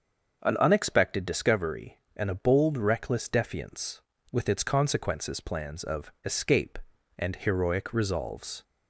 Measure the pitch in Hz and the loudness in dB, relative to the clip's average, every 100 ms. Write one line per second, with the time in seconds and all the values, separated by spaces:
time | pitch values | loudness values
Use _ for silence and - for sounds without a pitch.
0 | _ _ _ _ - 113 143 202 - - | _ _ _ _ -2 2 4 4 4 2
1 | 92 98 90 82 - 107 82 62 53 _ | 2 0 -4 0 2 2 0 -6 -12 _
2 | _ - 98 95 123 135 156 143 104 113 | _ -6 -4 0 4 4 4 2 2 0
3 | - 120 - 120 110 85 52 - - - | 0 -4 0 0 0 -8 -10 -10 -12 -12
4 | _ _ _ 120 - 101 - 139 147 - | _ _ _ -2 0 0 2 2 2 0
5 | - 80 - 71 - 82 73 78 - 76 | -2 -4 -6 -8 -6 -6 -6 -8 -6 -6
6 | - _ - - - 127 - - - _ | -6 _ -6 -4 2 2 2 -10 -14 _
7 | _ - 92 87 - 92 87 90 - 113 | _ -6 -6 -2 -2 2 0 0 -2 -2
8 | 101 85 58 53 - - _ _ | 0 -2 -4 -10 -12 -14 _ _